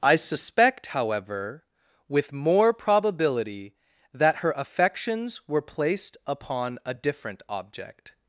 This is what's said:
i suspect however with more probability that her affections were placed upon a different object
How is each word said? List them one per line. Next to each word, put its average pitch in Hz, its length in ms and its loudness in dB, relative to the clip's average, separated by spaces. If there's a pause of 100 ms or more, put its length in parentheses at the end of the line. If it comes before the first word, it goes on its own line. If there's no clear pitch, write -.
i 143 120 6
suspect - 720 2
however 107 760 -4 (440)
with 143 240 0
more 180 400 4
probability 151 1000 0 (380)
that 151 240 2
her 165 140 -2
affections 208 960 -2
were 151 140 0
placed - 640 -2
upon 123 600 -6
a 127 80 -6
different 123 560 -6
object 98 640 -12 (140)